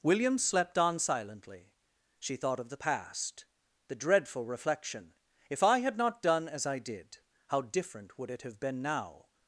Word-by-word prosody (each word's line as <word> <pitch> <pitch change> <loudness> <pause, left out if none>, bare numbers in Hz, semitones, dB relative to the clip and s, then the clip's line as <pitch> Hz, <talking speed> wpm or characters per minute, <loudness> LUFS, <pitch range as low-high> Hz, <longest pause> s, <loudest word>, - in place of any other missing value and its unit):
William 230 - +5
slept 180 -8 +3
on 170 -1 +4
silently; 100 - -3 0.5
she 135 - -4
thought 130 0 -2
of 120 -1 -9
the 140 - -10
past. - - -3 0.4
The - - -7
dreadful 155 -6 +3
reflection, 125 - -4 0.4
"If 140 +5 -2
I 230 +6 +8
had 255 -1 -1
not 235 0 +1
done 165 -1 +3
as 150 -2 -3
I 135 -2 -2
did, 115 - -11 0.3
how 140 - +2
different 120 - -6
would 125 -1 -7
it 125 - -9
have 120 -6 -12
been 130 +1 -4
now!" 150 +1 -4
140 Hz, 170 wpm, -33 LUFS, 125-180 Hz, 0.5 s, I